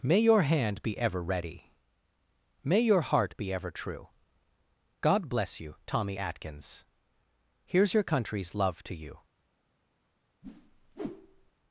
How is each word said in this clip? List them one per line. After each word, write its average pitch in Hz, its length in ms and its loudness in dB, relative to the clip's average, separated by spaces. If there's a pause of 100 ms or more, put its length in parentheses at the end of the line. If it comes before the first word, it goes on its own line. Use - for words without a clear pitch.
May 143 140 4
your 220 240 6
hand 135 400 2
be 110 160 -4
ever 92 240 0
ready! 85 520 -4 (880)
May 165 160 4
your 220 220 4
heart 117 360 0
be 95 160 -4
ever 92 160 -4
true! - 380 -8 (920)
God 170 280 0
bless 117 300 -2
you, 78 160 -10 (100)
Tommy 101 320 -2
Atkins! 82 680 -8 (800)
Here's 190 280 2
your 214 100 4
country's 110 520 -2
love 95 280 0
to 98 120 -8
you! 76 240 -12 (2500)